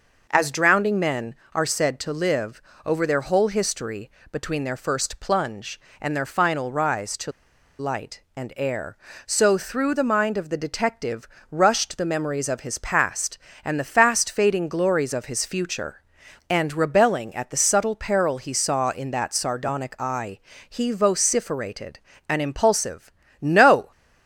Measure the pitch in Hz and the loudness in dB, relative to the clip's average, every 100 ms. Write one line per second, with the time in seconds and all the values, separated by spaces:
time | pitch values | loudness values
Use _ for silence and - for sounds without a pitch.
0 | _ _ _ 160 151 139 170 196 208 208 | _ _ _ 2 2 2 4 4 2 0
1 | 165 127 117 123 _ 160 156 - 147 131 | 0 -2 -6 -12 _ -4 -2 0 0 -2
2 | - 151 180 139 110 - _ - - 160 | -8 -2 0 0 -2 -10 _ -12 -4 -2
3 | 165 143 139 185 214 208 196 - 113 107 | 0 0 2 2 2 0 -4 -4 -8 -10
4 | 113 _ - 147 - 156 131 127 - 131 | -12 _ -12 -10 -4 -4 -4 -4 -4 -2
5 | - - - 196 135 107 - - _ - | -4 -8 -2 0 0 -8 -12 -14 _ -10
6 | 147 147 135 - 175 156 127 139 156 117 | -4 -4 -2 2 2 2 -4 -2 0 0
7 | 104 - - - _ _ _ - 139 120 | -4 -8 -10 -12 _ _ _ -8 -6 -6
8 | - - _ - 123 - 135 120 78 - | -8 -18 _ -12 -10 -4 -2 -2 -8 -14
9 | - - - - 214 190 - 247 277 285 | -20 -20 -6 2 4 4 -2 -2 0 0
10 | 254 214 214 202 160 160 156 - 226 226 | 0 2 0 -2 -4 -6 -6 -2 -2 -2
11 | 123 113 - - - 156 190 226 - - | -6 -6 -12 -20 -12 4 6 6 -4 -4
12 | 170 156 151 143 139 127 127 - - 175 | -2 0 0 -2 -2 -4 -6 -8 0 2
13 | 107 - - - - - 151 151 139 - | 2 -2 -8 -10 -20 -12 -4 -4 2 6
14 | 233 226 - - 208 190 165 165 185 175 | 6 4 -2 2 2 2 -2 0 2 2
15 | 135 127 - 120 - 185 175 - 76 - | 0 -4 -4 -6 -4 -4 -4 -6 -8 -12
16 | _ _ - - _ 175 156 151 156 170 | _ _ -20 -20 _ -2 0 0 2 4
17 | 233 160 110 - 123 - - 202 220 214 | 4 2 -6 -8 -6 -2 2 2 0 -6
18 | - 196 170 127 143 127 - 135 127 - | 0 2 2 -2 -4 -4 0 0 0 -2
19 | 135 127 113 - 139 123 139 139 131 - | -4 -4 -2 -2 -4 -4 -4 -4 -8 -6
20 | 127 127 110 95 _ - - - 240 208 | -6 -4 -6 -12 _ -20 -14 -6 -4 2
21 | 202 185 - 233 - 139 101 - - - | 2 4 0 0 -2 -6 -6 -10 -14 -16
22 | _ - - 151 143 139 226 208 113 82 | _ -20 -4 -2 -2 4 4 4 -2 -8
23 | _ _ _ _ 147 175 269 151 - _ | _ _ _ _ 2 8 8 8 2 _
24 | _ _ | _ _